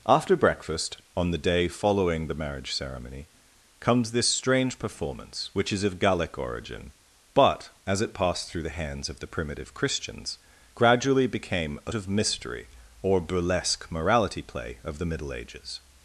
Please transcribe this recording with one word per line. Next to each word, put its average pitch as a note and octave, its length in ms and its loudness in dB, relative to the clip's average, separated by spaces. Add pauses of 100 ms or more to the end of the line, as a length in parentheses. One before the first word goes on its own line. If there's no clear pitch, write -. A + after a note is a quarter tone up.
After D#3 280 6
breakfast D#2+ 600 0 (180)
on F2 140 2
the E2+ 80 0
day F2 300 2
following F2 580 2
the C#2+ 80 -6
marriage C#2+ 400 -6
ceremony, C2 540 -8 (520)
comes A#2 340 2
this A#2 140 4
strange C3 520 0
performance, C2 760 -8
which G2 180 0
is G2 120 0
of F#2 160 -2
Gallic F2+ 400 2
origin, A#1 520 -8 (440)
but, A#2+ 340 6 (160)
as G2 160 0
it - 140 -4
passed F2 340 -2
through E2+ 140 -6
the D#2 80 -6
hands C#2+ 380 -6
of C#2 100 -12
the D2 80 -10
primitive D2 480 -8
Christians, - 640 -6 (340)
gradually B2 540 6
became E2+ 580 -4
a - 80 -6
of G2 140 -6
mystery, G2 600 -2 (340)
or F#2+ 180 4
burlesque F2 720 -2
morality F2+ 500 2
play A#1+ 400 -10
of D2+ 160 -8
the E2+ 80 -4
Middle D2+ 280 -4
Ages. - 480 -12 (220)